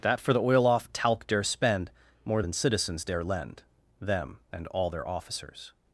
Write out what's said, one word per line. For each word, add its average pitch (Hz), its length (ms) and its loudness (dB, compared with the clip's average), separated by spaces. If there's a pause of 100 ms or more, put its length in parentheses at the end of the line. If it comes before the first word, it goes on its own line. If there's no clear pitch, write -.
That 120 180 2
for - 140 0
the 120 80 4
oil 123 260 6
off 120 260 2
talc - 340 2
dare 101 160 2
spend 98 480 0 (340)
More 110 160 0
than 87 120 -2
citizens 101 520 0
dare 87 180 -2
lend 87 400 -6 (380)
Them, 92 380 -2 (120)
and 85 160 -10
all 90 220 -2
their 80 180 -6
officers. - 680 -10 (200)